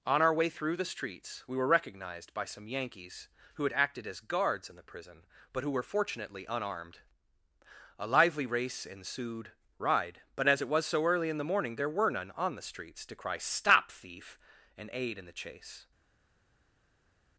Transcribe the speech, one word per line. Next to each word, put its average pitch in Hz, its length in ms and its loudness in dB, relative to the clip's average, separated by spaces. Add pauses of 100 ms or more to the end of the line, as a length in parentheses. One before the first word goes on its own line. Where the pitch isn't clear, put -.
On 139 160 4
our 160 140 6
way 160 160 4
through 165 280 -2
the 180 80 -2
streets - 600 -10
we 127 80 -4
were 131 120 2
recognized 95 680 0
by 104 100 -2
some 104 240 -10
Yankees 120 600 -8 (260)
who 151 100 -4
had 131 100 2
acted 127 340 2
as 95 120 -8
guards 147 480 0
in 85 80 -16
the 87 60 -18
prison, 85 440 -14 (280)
but 127 100 -2
who 143 60 0
were 131 140 0
fortunately 107 640 -2
unarmed. 98 540 -4 (1000)
A 101 80 -2
lively 147 400 4
race 123 400 -2
ensued; 113 640 -8 (260)
ride 104 440 0 (140)
but 135 120 2
as 139 120 6
it 139 80 0
was 151 200 2
so 160 180 2
early 170 240 2
in 156 80 -2
the 147 60 -2
morning 156 320 0
there 143 140 0
were 190 200 2
none 98 220 -4
on 117 240 -2
the - 80 -10
streets - 420 -12
to 110 100 -12
cry 90 220 -4
"stop - 540 4
thief!" - 480 -16 (360)
and 107 160 -10
aid 120 280 -4
in 92 60 -14
the 87 60 -16
chase. - 540 -14 (1500)